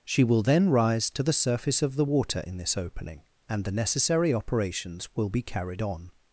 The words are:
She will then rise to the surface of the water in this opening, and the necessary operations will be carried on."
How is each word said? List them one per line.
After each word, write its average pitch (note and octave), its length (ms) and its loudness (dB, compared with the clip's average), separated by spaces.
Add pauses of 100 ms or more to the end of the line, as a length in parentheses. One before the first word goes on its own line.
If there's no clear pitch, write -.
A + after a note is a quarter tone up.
She - 200 2
will A2+ 200 6
then D#3+ 260 4
rise A2+ 420 2
to - 120 -4
the D3+ 100 2
surface - 480 0
of C3+ 140 -2
the D3 100 2
water C#3 380 0
in F2+ 160 -8
this F2+ 200 -4
opening, E2 460 -8 (260)
and G#2 160 -2
the G2 60 -2
necessary C#3+ 640 0
operations F#2+ 800 -2
will G#2+ 140 0
be A#2+ 140 -2
carried F#2 380 -6
on." F2+ 300 -6 (220)